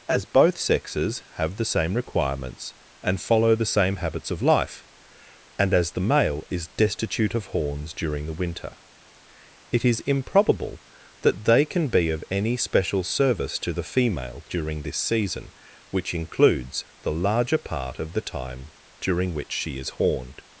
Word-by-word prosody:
As -, -, +1 dB
both -, -, +5 dB
sexes -, -, 0 dB
have 80 Hz, +4 st, -2 dB
the 115 Hz, +1 st, -2 dB
same 85 Hz, -3 st, +1 dB
requirements 70 Hz, -, -3 dB, 0.3 s
and 95 Hz, 0 st, 0 dB
follow 115 Hz, 0 st, +5 dB
the 115 Hz, 0 st, -1 dB
same 100 Hz, -2 st, +2 dB
habits -, -, -4 dB
of -, -, -4 dB
life, -, -, +2 dB, 0.7 s
and 100 Hz, 0 st, +2 dB
as 85 Hz, -1 st, +3 dB
the 90 Hz, -, -4 dB
male 95 Hz, -, +2 dB
is 85 Hz, -2 st, -4 dB
destitute 110 Hz, +2 st, 0 dB
of 110 Hz, -4 st, -2 dB
horns 75 Hz, 0 st, -4 dB
during 75 Hz, -3 st, -4 dB
the 80 Hz, 0 st, -7 dB
winter, 85 Hz, -2 st, -5 dB, 0.9 s
it 120 Hz, +1 st, +1 dB
is 120 Hz, -2 st, +3 dB
improbable 140 Hz, +9 st, +2 dB, 0.4 s
that 105 Hz, +3 st, +2 dB
they 120 Hz, +6 st, +7 dB
can 165 Hz, 0 st, -1 dB
be 85 Hz, -9 st, +3 dB
of 80 Hz, -1 st, -3 dB
any 105 Hz, +5 st, 0 dB
special 95 Hz, -3 st, +1 dB
service 125 Hz, +4 st, +1 dB
to -, -, -3 dB
the -, -, -4 dB
female 90 Hz, -, -1 dB
during 80 Hz, -3 st, -3 dB
this -, -, -5 dB
season, 110 Hz, -5 st, -1 dB, 0.4 s
which 95 Hz, -2 st, -2 dB
includes 80 Hz, -6 st, +2 dB, 0.2 s
the -, -, -1 dB
larger 110 Hz, -, +1 dB
part 65 Hz, -5 st, -6 dB
of 80 Hz, +1 st, -6 dB
the -, -, 0 dB
time 65 Hz, +3 st, -8 dB, 0.3 s
during 90 Hz, -1 st, 0 dB
which 75 Hz, -2 st, -6 dB
she 65 Hz, -, -3 dB
is 65 Hz, -, -4 dB
horned. 65 Hz, 0 st, -2 dB
90 Hz, 160 wpm, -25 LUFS, 80-115 Hz, 0.9 s, they